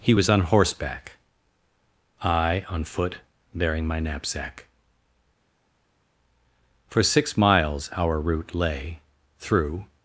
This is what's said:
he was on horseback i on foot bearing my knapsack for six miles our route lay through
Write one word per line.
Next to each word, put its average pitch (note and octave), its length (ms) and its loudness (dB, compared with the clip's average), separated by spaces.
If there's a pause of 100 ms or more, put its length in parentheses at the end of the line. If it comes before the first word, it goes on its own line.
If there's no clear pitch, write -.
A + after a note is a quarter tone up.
he A#2+ 120 6
was G2+ 160 4
on G#2 100 6
horseback F2 760 0 (1040)
i E2+ 480 0
on D#2+ 160 -4
foot F2+ 300 -4 (380)
bearing D#2+ 320 -2
my D#2+ 140 -2
knapsack D2+ 640 -8 (2250)
for A2+ 140 2
six - 340 0
miles E2 580 2
our E2 240 0
route D#2+ 360 -4
lay D#2+ 460 -4 (360)
through F2+ 480 -2 (200)